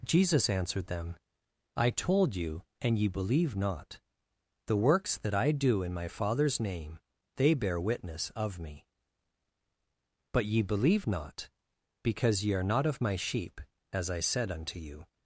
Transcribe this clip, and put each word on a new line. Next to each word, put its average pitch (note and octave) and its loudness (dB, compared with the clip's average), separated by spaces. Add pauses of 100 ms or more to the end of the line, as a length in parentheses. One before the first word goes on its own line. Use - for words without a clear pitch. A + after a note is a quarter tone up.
Jesus F3 4
answered F#2+ -2
them, E2+ -4 (600)
I A#2+ 2
told F3 2
you, E2 -4 (180)
and A#2 2
ye G#2 2
believe G2+ 0
not: G2 -4 (680)
the A2 2
works C3 2
that G#2 -2
I A2 2
do C3 2
in F2+ -2
my F2 -4
Father's B2 0
name, E2+ -4 (360)
they D3 4
bear G2 0
witness F2 -4
of G#2 -4
me. D2+ -10 (1500)
But A#2 2
ye A2 2
believe A2 2
not, E2 -4 (540)
because G#2+ 2
ye G#2 2
are F#2 0
not A2+ 2
of D3+ 0
my G#2 0
sheep, - -4 (320)
as F2+ -2
I F2 -2
said A2 -2
unto D#2+ -6
you. D2+ -10 (200)